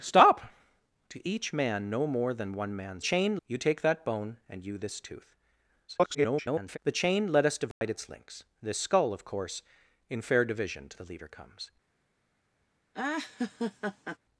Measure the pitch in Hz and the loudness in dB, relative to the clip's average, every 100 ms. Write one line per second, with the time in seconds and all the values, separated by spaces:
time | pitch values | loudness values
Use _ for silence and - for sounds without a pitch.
0 | - 185 403 - - - _ _ _ _ | 6 10 10 8 -4 -20 _ _ _ _
1 | _ - - 196 - 151 131 101 101 110 | _ -8 -4 -4 -4 0 0 0 0 0
2 | 151 127 123 120 98 98 101 98 95 92 | 0 0 0 -2 -4 -2 -4 -4 -8 -8
3 | - 180 202 208 _ 120 151 156 156 160 | -2 0 2 -2 _ -2 0 2 0 0
4 | - 110 104 113 _ 98 92 101 101 - | -2 -4 -4 -10 _ -12 -10 -8 -8 -10
5 | - - - _ _ _ _ _ - - | -14 -18 -20 _ _ _ _ _ -10 -2
6 | 139 143 143 147 - 147 - - 151 139 | 0 2 0 0 -2 -4 -6 -6 -4 0
7 | 180 190 214 147 147 - 120 - 110 107 | 0 0 2 4 2 0 -6 0 0 0
8 | - - - - - _ 107 101 - 190 | -6 -16 -18 -20 -20 _ -6 -6 2 2
9 | 135 98 - 101 90 - _ _ _ _ | 4 -2 -6 -6 -6 -8 _ _ _ _
10 | _ 117 - 123 120 107 95 76 69 - | _ -8 2 2 2 -2 -4 -6 -16 -18
11 | 87 85 78 - 69 - - _ _ _ | -16 -14 -16 -18 -20 -18 -20 _ _ _
12 | _ _ _ _ _ _ _ _ _ - | _ _ _ _ _ _ _ _ _ -8
13 | 269 311 - - 233 - 226 - 208 - | -4 -4 -8 -8 -8 -4 -8 -6 -10 -8
14 | - 160 _ | -14 -14 _